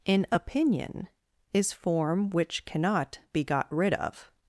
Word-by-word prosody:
An 195 0 +4
opinion 200 - 0 0.4
is 200 0 +3
form 170 +3 0
which 170 -2 -1
cannot 175 -1 -1
be 155 -2 +1
got 140 -2 0
rid 185 +6 +2
of. - - -5
180 Hz, 135 wpm, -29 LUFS, 165-200 Hz, 0.4 s, An